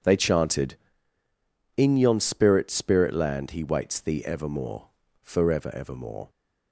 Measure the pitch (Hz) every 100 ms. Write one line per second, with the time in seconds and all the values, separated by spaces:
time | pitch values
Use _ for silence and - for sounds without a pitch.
0 | - 98 - 85 80 - 67 - _ _
1 | _ _ _ _ _ _ _ - 139 135
2 | 127 110 - - 107 98 - - - 92
3 | 90 82 76 69 69 85 73 76 - -
4 | - 78 - 78 76 73 60 53 - _
5 | _ _ - 90 85 78 64 62 67 64
6 | 58 53 - _ _ _ _